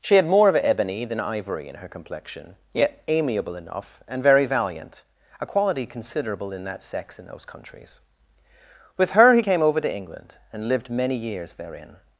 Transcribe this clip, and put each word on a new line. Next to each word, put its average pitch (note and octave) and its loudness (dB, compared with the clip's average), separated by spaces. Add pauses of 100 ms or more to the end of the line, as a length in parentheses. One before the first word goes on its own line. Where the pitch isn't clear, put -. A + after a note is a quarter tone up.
She - 4
had F#3 8
more G3+ 6
of E3+ 2
Ebony G#2+ 0
than A2 -4
Ivory F#2+ -6
in C#2 -14
her F2+ -14
Complexion; E2 -14 (180)
yet - 0
amiable B2 -2
enough, F2 -12
and C3 -8
very C#3 6
valiant, G#2 -6 (360)
a - -4
quality F#3 -2
considerable A2 -8
in F#2 -8
that F#2+ -10
Sex - -10
in F#2 -18
those - -16
Countries. - -20 (960)
With F#3 2
her A#3+ 10
he A#3 4
came F#3 0
over D#3 2
to D3+ -2
England, - -14 (160)
and A2 -6
lived B2 0
many B2+ -2
years G#2 -6
therein. E2 -14 (240)